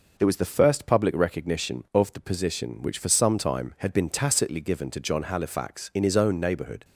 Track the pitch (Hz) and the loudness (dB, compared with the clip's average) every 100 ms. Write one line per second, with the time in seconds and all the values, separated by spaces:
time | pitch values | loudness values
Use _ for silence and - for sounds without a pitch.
0 | _ _ 98 95 87 - 143 143 - 113 | _ _ 0 2 -2 4 4 4 2 4
1 | 101 80 87 - 82 82 - 62 - 101 | 4 2 0 0 -4 -4 -4 -8 0 2
2 | 101 - - 90 90 - 60 55 67 - | 2 -4 -6 -2 -2 -4 -8 -6 -6 -6
3 | 92 - 113 110 80 64 64 - 95 98 | 0 4 4 2 0 -2 -6 -6 -2 0
4 | 85 - 139 - - 80 76 85 67 - | 0 -2 0 0 0 -4 -4 -4 -4 -6
5 | - 78 76 90 80 - 60 - - 98 | -4 -4 -2 -4 -4 -6 -6 -12 -6 0
6 | 98 101 107 87 87 85 62 52 - | 2 4 2 2 -2 -2 -6 -12 -14